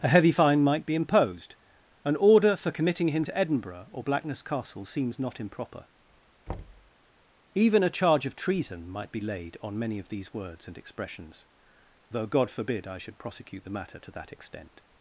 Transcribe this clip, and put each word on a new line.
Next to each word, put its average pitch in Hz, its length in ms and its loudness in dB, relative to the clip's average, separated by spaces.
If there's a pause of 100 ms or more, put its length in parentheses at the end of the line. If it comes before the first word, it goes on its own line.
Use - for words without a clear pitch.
A 143 40 2
heavy 160 240 8
fine 147 340 6
might 143 220 2
be 156 100 -2
imposed; 151 640 0 (480)
an 147 100 0
order 202 400 8
for 180 160 -4
committing 170 380 0
him 156 160 0
to - 120 -6
Edinburgh 117 560 -2
or 131 120 -10
Blackness 143 400 -4
Castle 120 420 -6
seems 123 340 -4
not 127 220 -6
improper; - 460 -10 (1700)
even 208 260 4
a 180 80 2
charge 156 360 2
of 127 100 -6
treason 113 500 -4
might 95 260 -10
be 110 100 -4
laid 92 400 -6
on 107 180 -6
many 110 180 -4
of 95 120 -10
these 98 240 -10
words 92 340 -10
and 90 100 -14
expressions, - 680 -14 (640)
though 113 160 -4
God 127 240 2
forbid 110 360 -6
I 92 120 -10
should - 200 -14
prosecute - 460 -12
the 101 140 -8
matter 90 220 -12
to - 120 -18
that - 220 -14
extent. - 480 -18 (180)